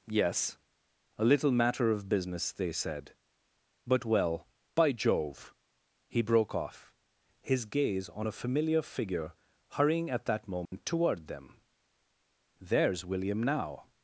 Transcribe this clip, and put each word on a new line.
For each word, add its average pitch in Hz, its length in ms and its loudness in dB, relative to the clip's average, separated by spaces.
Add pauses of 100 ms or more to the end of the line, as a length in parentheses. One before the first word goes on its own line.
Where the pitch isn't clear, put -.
"Yes. 101 500 0 (600)
A 110 60 2
little 135 260 4
matter 120 400 2
of 101 180 -2
business 90 420 -2
they 87 200 -4
said; 76 400 -6 (760)
but 120 180 2
well, 95 440 2 (260)
by 156 200 4
Jove!" 85 600 0 (540)
he 117 160 0
broke 110 320 4
off, - 400 -6 (440)
his 127 260 0
gaze 107 440 -2
on - 180 -6
a 107 140 -6
familiar 156 420 0
figure 90 520 -4 (380)
hurrying 160 380 0
at 127 140 -4
that 107 240 -4
moment 90 380 -6
toward 135 420 -2
them. 69 320 -14 (1040)
"There's 95 420 2
William 95 400 -2
now!" 117 460 -4 (140)